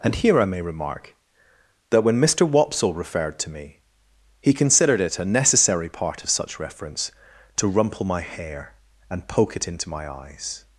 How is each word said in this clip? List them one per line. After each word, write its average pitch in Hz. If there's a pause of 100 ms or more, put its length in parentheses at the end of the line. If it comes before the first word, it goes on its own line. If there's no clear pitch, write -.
And -
here 190
I 101
may 92
remark 78 (760)
that 110
when 113
Mister 156
Wopsle 143
referred 80
to -
me, 73 (580)
he 139
considered 139
it 90
a 90
necessary 101
part -
of -
such -
reference 76 (460)
to 107
rumple 104
my 90
hair 78 (340)
and 90
poke -
it -
into 85
my 76
eyes. 69 (140)